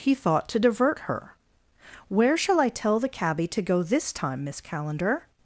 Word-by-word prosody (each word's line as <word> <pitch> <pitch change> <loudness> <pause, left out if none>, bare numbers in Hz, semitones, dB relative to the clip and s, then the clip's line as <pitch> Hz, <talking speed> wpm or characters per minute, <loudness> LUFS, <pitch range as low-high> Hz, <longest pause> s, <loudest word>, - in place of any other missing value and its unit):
He 275 0 +3
thought 165 - 0
to 230 - 0
divert 245 +5 +3
her. - - -7 0.7
"Where 230 +9 +4
shall 360 +1 +3
I 275 -5 +4
tell 220 -1 0
the 270 - 0
cabby 165 -9 -2
to 220 - -2
go 180 -2 +1
this 265 - 0
time, 135 0 -5
Miss 140 0 -8
Calendar?" 170 - -3
215 Hz, 185 wpm, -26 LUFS, 165-265 Hz, 0.7 s, Where